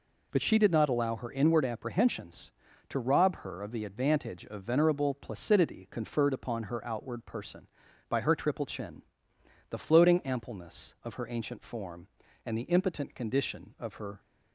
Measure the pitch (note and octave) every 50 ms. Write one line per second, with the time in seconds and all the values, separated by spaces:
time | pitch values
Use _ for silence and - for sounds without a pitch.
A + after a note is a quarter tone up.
0 | _ _ _ _ _ _ - C#3 - - A3 G#3+ G#3+ F#3+ E3 D#3 D3+ C#3+ B2+ A#2+
1 | A#2 A2+ A#2 G#2+ - A#2 - C3+ C#3 E3 E3 D#3+ C#3 B2 A#2+ - - A#2 G#2+ E3+
2 | A#3+ B3 - - - E2+ - - - - _ _ _ _ _ _ _ _ - C#3
3 | A#2 B2 C#3 D#3+ F#3 F#3+ F3+ - - G2 E2+ F2+ G2+ G#2+ A#2 A2+ G#2+ G2+ G2 G#2
4 | C3 C#3+ D#3 C#3 - A#2 F2+ F2 - - G#2+ G2+ F#2 A2+ A#2+ C#3 D#3 D#3+ D3 C#3+
5 | D3 C#3+ C3+ _ - - A2 - - - G#3+ G3 E3+ - - - F#2+ _ - A#2+
6 | G#2+ - - D3+ C#3+ C#3+ C3+ - - C3 A#2 A2+ A2 F#2 B2 A2+ - A#2+ A2+ G#2+
7 | - C3+ B2 A#2+ _ - - G#2+ G2+ - - - - _ _ _ _ _ _ _
8 | _ _ A#2+ A#2 G#2+ D3 D#3+ - - D3+ C#3 - C#3+ - - - A2+ F2 E2 E2+
9 | - _ _ _ _ _ _ _ _ - _ _ _ _ - - - - D#3 E3
10 | E3+ F3 F3 F3 - C#3 C3 A#2+ - - A2 F#2 F2 F2+ - - - - - _
11 | - B2 - - B2 - A#2+ A#2 A2 - A#2+ G2+ - - - A2+ G2+ F2+ E2+ F2
12 | F2 _ _ _ _ _ _ _ _ A#2+ A2 A2+ A#2+ - F3 F#3 - - - -
13 | C#3+ C3+ _ - B2 A2 A#2 C#3 - - - E2+ E2+ F#2 - _ A#2+ A2 - -
14 | A2 G2+ G#2 - _ _ _ _ _ _